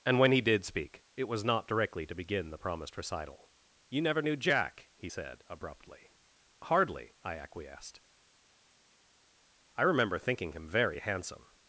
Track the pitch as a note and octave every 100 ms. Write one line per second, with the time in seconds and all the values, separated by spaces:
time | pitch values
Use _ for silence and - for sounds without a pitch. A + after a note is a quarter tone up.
0 | - B2+ C3 C3 A2 G#2+ F2+ - D2 -
1 | _ - A#2 A2+ G#2+ A2+ - A2 G#2 F#2
2 | D#2 F2 F2 G2 D#2+ D#2 F#2+ E2 D2+ -
3 | - E2+ C#2+ C2+ - _ _ _ _ C3
4 | D#3+ D#3 D3+ D3 E3+ C#3 D#2 - - _
5 | F2+ - C#2+ B1 - E2 E2 D2+ - -
6 | - _ _ _ _ _ - F#3+ D#3 C#2+
7 | A1+ _ F#2+ D#2+ C#2+ F2 C#2+ C#2 - -
8 | _ _ _ _ _ _ _ _ _ _
9 | _ _ _ _ _ _ _ - D#3 D3
10 | A2 F2 - B2 F2 D2+ D#2 G#2 A2 D2
11 | G#2+ F#2+ - C#2+ - _